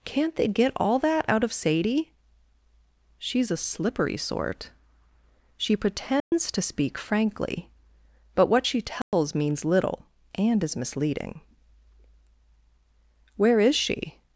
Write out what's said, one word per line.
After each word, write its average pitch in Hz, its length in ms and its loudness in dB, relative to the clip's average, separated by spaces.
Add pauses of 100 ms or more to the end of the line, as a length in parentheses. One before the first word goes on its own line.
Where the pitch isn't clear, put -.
"Can't 311 300 -2
they - 120 0
get 226 280 2
all 226 240 2
that 311 280 0
out 220 160 2
of 233 100 -4
Sadie?" 202 580 0 (1040)
"She's - 340 -2
a 165 60 -2
slippery - 600 -2
sort. - 540 -6 (880)
She - 180 0
pretends 269 760 -2
to - 100 -2
speak - 360 -4
frankly, - 720 -4 (640)
but 185 120 6
what 254 200 4
she 233 160 0
tells - 540 -2
means 147 300 0
little - 420 2 (280)
and 214 280 2
is 156 140 -4
misleading." - 640 -4 (2000)
"Where 220 220 4
is 247 160 6
she?" - 440 -4 (160)